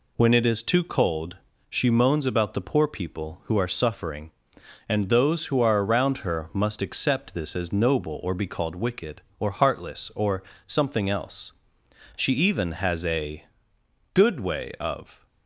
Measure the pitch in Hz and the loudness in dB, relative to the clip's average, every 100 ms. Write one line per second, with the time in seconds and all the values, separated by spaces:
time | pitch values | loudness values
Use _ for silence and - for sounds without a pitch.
0 | _ - 117 120 117 113 - 180 170 - | _ 2 6 6 4 0 2 0 2 2
1 | 101 80 82 - _ _ _ - 123 117 | 2 0 -6 -12 _ _ _ 0 2 4
2 | 123 151 131 110 104 101 - 151 151 - | 4 2 0 0 0 -2 -2 0 0 -2
3 | 82 78 78 80 - 107 90 - 120 107 | -8 -6 -8 -10 -2 0 0 0 0 0
4 | 85 73 80 _ _ - - - - 107 | -8 -8 -12 _ _ -20 -20 -20 0 0
5 | 98 117 143 165 - 135 117 104 101 117 | 4 4 4 0 -2 2 4 2 2 2
6 | 135 131 92 82 80 98 107 - 98 - | 2 0 -2 -4 -4 -2 -2 -2 -4 -2
7 | - 135 - 85 78 90 85 101 120 135 | 0 -2 -4 -6 -4 -4 -2 2 2 2
8 | 95 76 90 92 98 - 82 87 117 - | -2 -6 -4 -2 -4 -2 -4 -2 -6 -6
9 | 78 73 _ _ 101 95 139 90 82 69 | -12 -12 _ _ -4 2 2 2 -8 -10
10 | - - 104 95 - - - - 139 117 | -10 -2 -2 -2 -6 -20 -2 0 0 0
11 | 98 101 - - - _ _ _ _ _ | 0 -2 -4 -10 -12 _ _ _ _ _
12 | - - - 123 185 156 87 82 95 85 | -20 -4 -2 2 2 2 -2 0 -2 0
13 | 85 82 76 76 - _ _ _ _ _ | -2 -2 -4 -10 -16 _ _ _ _ _
14 | _ - 226 170 92 76 64 - 82 76 | _ 4 4 2 -4 -4 -6 -6 -6 -6
15 | - - _ _ | -12 -20 _ _